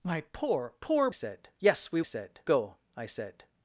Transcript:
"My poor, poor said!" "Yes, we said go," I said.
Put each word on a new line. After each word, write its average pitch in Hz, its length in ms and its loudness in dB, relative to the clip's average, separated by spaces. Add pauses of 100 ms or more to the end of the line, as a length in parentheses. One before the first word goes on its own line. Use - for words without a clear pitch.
"My 165 180 -4 (120)
poor, 156 460 -2
poor 285 300 2
said!" - 380 -6 (120)
"Yes, - 320 4
we 165 100 0
said 107 420 -6
go," 113 340 2 (180)
I 117 100 -8
said. - 380 -8 (220)